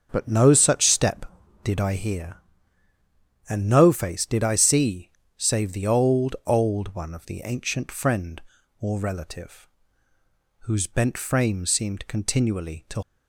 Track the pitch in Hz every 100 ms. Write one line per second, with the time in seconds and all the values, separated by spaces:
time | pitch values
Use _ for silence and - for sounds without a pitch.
0 | _ 98 - 110 131 147 - 135 - -
1 | 117 - - - _ _ - 98 98 95
2 | 107 95 82 - _ _ _ _ _ _
3 | _ _ _ _ - 107 101 127 170 -
4 | 92 85 - 120 110 110 - 143 135 90
5 | - _ _ _ - 113 104 95 101 120
6 | 127 131 131 - - 117 113 101 98 95
7 | 80 85 - - - 123 - 127 - -
8 | 139 110 87 82 - _ _ _ 104 104
9 | 101 92 87 - 82 - _ _ _ _
10 | _ _ _ _ _ _ - 107 98 -
11 | 120 - - 131 120 95 87 - 104 98
12 | - 110 101 135 117 95 82 80 _ -
13 | - _